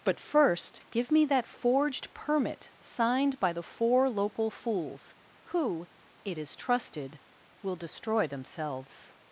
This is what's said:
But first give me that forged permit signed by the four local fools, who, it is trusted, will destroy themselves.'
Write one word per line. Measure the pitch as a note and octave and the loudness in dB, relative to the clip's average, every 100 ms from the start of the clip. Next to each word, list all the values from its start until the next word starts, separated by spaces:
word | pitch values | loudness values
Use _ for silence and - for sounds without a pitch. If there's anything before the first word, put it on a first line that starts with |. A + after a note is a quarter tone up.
But | - - | 0 -2
first | - D4 C4+ F3 - - - | 2 4 6 2 -4 -14 -4
give | A3+ B3 | -4 2
me | D#4 | 4
that | D4+ C4 | 4 2
forged | - - A#3+ C4 D4 - - | 0 -2 2 4 2 -2 -10
permit | - - D4+ F#3+ - - - | -10 0 2 2 -4 -14 -20
signed | - - A#3 B3+ C#4 B3+ | -14 -2 0 2 0 2
by | F#3 | 0
the | E3+ | 0
four | F3 - A#3 B3 C4 | -8 -2 2 4 4
local | G3+ G#3 - A3 | 2 0 0 -2
fools, | - A#3 G3+ D3+ - - - - - | -2 -2 -2 -2 -8 -16 -20 -20 -20
who, | - F4 C4+ E3 F3 - - - | -4 0 0 -2 -6 -18 -20 -12
it | G3 D#3 | -8 -6
is | D3+ - | -6 -8
trusted, | - B3 - D#3 C3+ C#3+ - - - - | 0 0 0 -8 -8 -10 -20 -20 -20 -8
will | F#3+ F3 | -6 -4
destroy | E3 - - A3 D#3+ | -6 -8 -2 0 0
themselves.' | C#3 C3 - D3+ C3 C3+ - - - - | -2 -8 -6 -4 -4 -8 -16 -18 -20 -20